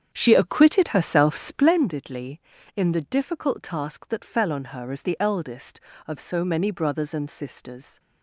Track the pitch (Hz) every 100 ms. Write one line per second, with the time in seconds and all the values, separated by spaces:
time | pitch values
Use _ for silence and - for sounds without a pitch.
0 | _ - - 226 - - 302 - 339 185
1 | - 151 151 - - - 190 359 247 143
2 | - 127 127 156 _ _ - - 175 165
3 | 143 269 - 330 294 - - 165 143 -
4 | - - - 233 196 143 123 131 123 135
5 | - 170 208 196 147 123 - - - -
6 | - 151 - 175 180 160 208 185 156 143
7 | 151 156 147 - 143 - 131 123 - -
8 | _ _